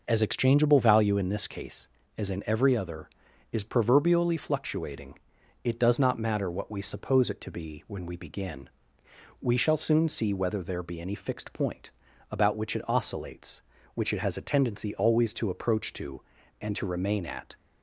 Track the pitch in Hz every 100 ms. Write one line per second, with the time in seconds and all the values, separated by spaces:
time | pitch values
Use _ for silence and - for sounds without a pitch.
0 | - 113 107 - 131 143 147 143 113 107
1 | 104 101 95 104 - - 67 - - _
2 | _ - 98 95 - 110 135 120 92 78
3 | - _ _ _ _ 113 104 123 110 135
4 | 165 170 175 165 - 143 - 95 78 69
5 | 67 - _ _ _ _ 120 117 120 120
6 | 131 - 113 107 95 90 - 101 - 98
7 | - 135 120 - - 87 80 76 - 101
8 | 87 87 80 101 95 71 64 _ _ _
9 | _ - - - 123 123 - 151 - 156
10 | 160 - 110 95 92 101 87 90 87 85
11 | 87 104 - 123 - - 139 - - _
12 | _ _ _ 101 104 107 - 110 - 123
13 | - 82 73 - - - _ _ - -
14 | 107 95 104 87 - 139 127 101 104 -
15 | 107 113 117 - 107 87 - 110 - -
16 | 73 67 _ _ _ _ 107 101 95 90
17 | 98 104 82 65 - - _ _